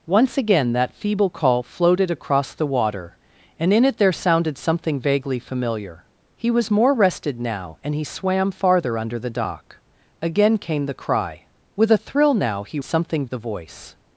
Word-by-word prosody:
Once 220 +9 +3
again 195 - +3
that 125 +1 0
feeble 205 -1 0
call 130 -7 +2
floated 175 +8 +2
across 140 -4 -1
the 155 - -1
water, 105 - -2 0.4
and 170 +4 +2
in 225 +5 +6
it 270 - +1
there 195 -3 +5
sounded 165 -4 +1
something 160 -3 -1
vaguely 140 -1 0
familiar. 115 -9 -6 0.3
He 235 - -2
was 235 -2 +1
more 240 +7 +5
rested 180 - +1
now 100 -9 -6
and 150 +1 -3
he 150 +1 -2
swam 190 +5 -1
farther 180 - +1
under 115 +1 -4
the 125 - -5
dock. 115 -2 -6 0.4
Again 210 +7 +3
came 155 -7 -3
the 140 - -5
cry. - - -3 0.3
With 220 +2 +3
a 220 - +6
thrill 290 +1 +3
now 110 - -1
he 145 +8 -7
something 160 -1 -1
the 125 - -5
voice. 105 -8 -10
155 Hz, 175 wpm, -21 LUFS, 120-195 Hz, 0.4 s, in